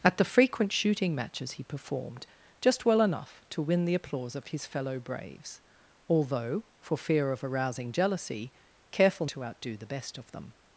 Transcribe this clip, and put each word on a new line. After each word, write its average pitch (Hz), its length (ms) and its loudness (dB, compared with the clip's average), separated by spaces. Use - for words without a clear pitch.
At 185 140 4
the 185 80 4
frequent 247 460 4
shooting 202 420 0
matches 123 400 -6
he 131 100 -10
performed 127 640 -8
just - 260 2
well 220 160 6
enough 190 400 0
to - 100 -4
win 175 240 2
the 175 100 2
applause 127 400 -4
of 143 120 -8
his - 180 -6
fellow 135 340 -4
braves, - 640 -10
although, 139 560 2
for - 180 -2
fear 147 340 2
of 131 120 -4
arousing 131 480 -2
jealousy, 170 600 -2
careful 190 360 4
to 135 160 -8
outdo 117 320 -8
the 107 100 -12
best 131 320 -10
of - 140 -16
them. - 220 -14